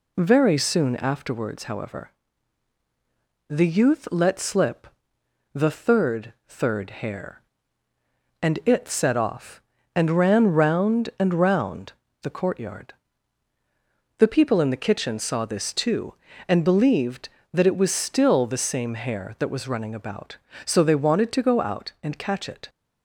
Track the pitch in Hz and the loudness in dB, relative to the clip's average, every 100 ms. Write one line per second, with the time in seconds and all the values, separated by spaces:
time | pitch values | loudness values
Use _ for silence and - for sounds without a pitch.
0 | _ - 175 254 254 147 - 185 135 123 | _ -4 4 6 6 2 0 0 0 0
1 | 131 139 - 117 107 - - 104 98 - | -4 -4 -6 -6 -6 -8 -10 -8 -8 -12
2 | - _ _ _ _ _ _ _ _ _ | -16 _ _ _ _ _ _ _ _ _
3 | _ _ _ _ _ 147 175 170 254 311 | _ _ _ _ _ 0 2 4 2 2
4 | - 175 175 185 - 196 139 - - _ | -2 0 0 0 -2 0 0 -2 -20 _
5 | _ _ _ _ _ 143 151 - - 233 | _ _ _ _ _ -2 -2 0 2 2
6 | 143 113 110 _ _ - 131 107 95 - | 2 -2 -8 _ _ -4 -2 -2 -6 -8
7 | 113 98 - - _ _ _ _ _ _ | -8 -8 -12 -18 _ _ _ _ _ _
8 | _ _ _ _ 165 156 - 247 - - | _ _ _ _ -2 0 2 0 0 -2
9 | 143 120 110 - - - _ _ _ - | 0 0 -2 -6 -18 -20 _ _ _ 0
10 | 165 170 180 214 220 160 151 170 202 233 | 2 2 4 4 4 4 2 2 0 0
11 | 220 - 190 170 180 190 98 87 98 _ | -4 -2 -2 2 2 2 -2 -8 -14 _
12 | _ _ 143 - 185 - 107 95 - - | _ _ -12 -6 -6 -6 -10 -14 -20 -20
13 | _ _ _ _ _ _ _ _ _ _ | _ _ _ _ _ _ _ _ _ _
14 | _ _ 220 - 302 185 143 127 - 202 | _ _ 4 4 2 2 2 0 -2 -2
15 | - 110 - 123 113 104 - - 233 170 | -2 -6 -6 -6 -6 -6 -6 -4 -4 -4
16 | 95 _ _ - - 180 160 185 262 196 | -6 _ _ -20 0 2 4 4 4 2
17 | 123 131 - _ _ 160 185 180 190 - | 0 -6 -18 _ _ 2 2 4 0 0
18 | - - 277 156 120 120 - 131 120 113 | -4 2 4 4 0 -2 -4 -4 -4 -6
19 | 120 104 95 110 147 135 131 120 110 110 | -6 -6 -8 -6 -6 -6 -6 -6 -6 -10
20 | 107 95 - - _ - - 190 156 151 | -10 -12 -16 -20 _ -16 -2 2 4 2
21 | 151 165 226 - 254 240 - - - _ | 2 2 0 0 0 0 -2 -6 -12 _
22 | 190 - - 196 - - - _ _ _ | -10 -8 -6 -6 -8 -14 -20 _ _ _